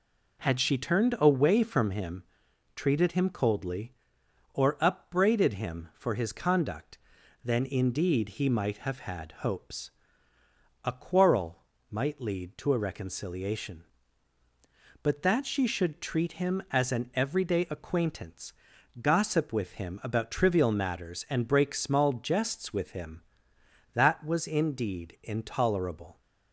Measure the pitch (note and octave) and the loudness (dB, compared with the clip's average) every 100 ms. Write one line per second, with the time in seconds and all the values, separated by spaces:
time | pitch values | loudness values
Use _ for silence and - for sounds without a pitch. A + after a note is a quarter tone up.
0 | _ _ _ _ C#3+ B2+ - C3 - F3 | _ _ _ _ -2 0 0 -2 2 2
1 | A#3+ A3 D3+ C3+ D3 A3 A3 C#3 G#2+ G2+ | 2 6 6 6 6 4 2 2 0 -2
2 | F2 F2+ - _ _ _ _ - C#3 C#3+ | -4 -8 -12 _ _ _ _ -4 -2 2
3 | E3+ F3+ F#3 - A#2+ G#2 F2+ F2+ A#2 _ | 2 2 -2 0 0 0 -2 -6 -8 _
4 | _ _ _ _ _ - C3+ D3 E3+ - | _ _ _ _ _ 0 2 4 0 0
5 | _ F3+ G3+ A3+ D#3+ G2 G2+ E2+ E2 _ | _ 2 2 4 2 2 -6 -6 -10 _
6 | B2 G#2+ A#2 - F3 F#3 C3+ D#2 _ - | -4 -2 -4 -2 0 0 0 -6 _ -20
7 | _ _ - _ A#2 A#2+ C3+ C3 B2+ B2+ | _ _ -20 _ -2 0 0 2 0 2
8 | F3+ C3 A2 - C#3 A#2 G2+ - C3+ B2+ | 2 2 0 -2 0 2 0 -4 -8 -6
9 | - F2 D#2+ - A#2+ F#2+ _ - - _ | -8 -8 -10 -6 -4 -4 _ -14 -14 _
10 | _ _ _ _ _ _ _ _ - B2 | _ _ _ _ _ _ _ _ -8 -8
11 | - F3+ F#3+ A2+ E2+ E2+ _ _ _ G#2 | -2 4 6 4 0 -10 _ _ _ -4
12 | C#3 D3 A#2 G2 F2+ - C#3+ B2+ G2+ - | -4 -4 -4 -4 -6 -6 -2 0 -2 -4
13 | F#2+ - F#2+ F#2 F#2+ G#2+ - E2+ - _ | -10 -8 -8 -6 -4 -6 -8 -14 -18 _
14 | _ _ _ _ _ _ _ _ - - | _ _ _ _ _ _ _ _ -20 -4
15 | D3 C#3+ F3+ A#3 C#4 - B3+ - F3 D3+ | -2 0 2 0 0 0 0 2 -2 -2
16 | - D#3+ E3+ - F3+ F#3+ - C3 B2+ A#2+ | -4 -2 -2 -2 -2 -2 0 -2 0 -2
17 | B2+ - C#3 F3+ F3+ F3 F3 D3+ - F3 | -2 -2 0 -2 0 0 0 -6 -4 0
18 | E3 - E2+ - - _ _ - _ A#2+ | 0 -4 -14 -14 -20 _ _ -20 _ -4
19 | C#3+ E3+ G#3 F3 - A2+ F#2 - F2+ F#2 | 2 2 2 0 0 -2 -2 -6 -8 -6
20 | A#2+ A#2 A2 - F#3 F3 A#2+ G#2 F#2+ E2+ | -2 -2 -2 2 2 4 4 2 0 -4
21 | E2+ F2 - C3 A#2 C#3 C3+ - - C#3 | -8 -12 -4 -2 2 2 2 -2 0 2
22 | D3 B2 - F3 A3+ - - G2+ - F#2 | 2 0 -2 -2 -2 -8 -6 -6 -4 -8
23 | D#2+ D#2+ _ _ _ _ _ _ _ A#2 | -10 -14 _ _ _ _ _ _ _ 2
24 | C#3 - D3+ E3 D#3+ D3+ D#3+ B2+ A2 F2+ | 2 2 -4 -4 -2 0 0 -2 -4 -4
25 | E2 - - G#2+ - - A#2+ G2+ F2+ D#2+ | -10 -16 -6 -6 -4 0 0 2 -2 -6
26 | - - _ _ _ | -16 -20 _ _ _